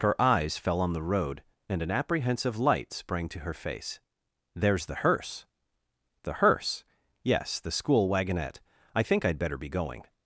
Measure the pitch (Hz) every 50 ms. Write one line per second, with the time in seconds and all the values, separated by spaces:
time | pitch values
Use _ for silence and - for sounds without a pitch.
0 | - 104 - - 120 131 120 87 78 78 - - - 92 85 87 90 87 85 80
1 | 78 85 101 98 82 69 69 - - _ _ _ _ - 98 85 82 80 98 120
2 | 139 - 170 160 123 123 123 - - 127 110 110 123 147 120 73 - _ - -
3 | - - 92 87 85 82 - 80 71 85 80 - - 82 62 55 - - - -
4 | _ _ _ _ _ _ _ _ _ _ _ 87 101 104 101 87 - - - -
5 | - 165 170 - - - - - - _ _ _ _ _ _ _ _ _ _ _
6 | _ _ _ _ - 76 73 - 196 208 - - - - - - _ _ _ _
7 | _ _ _ _ _ 120 113 - - - - - _ 85 - - - - 143 117
8 | 98 92 98 95 95 92 90 87 76 65 - - _ _ _ _ _ _ _ 104
9 | 113 - 196 208 - 95 82 73 87 78 71 65 76 71 71 90 82 69 60 57
10 | - _ _ _ _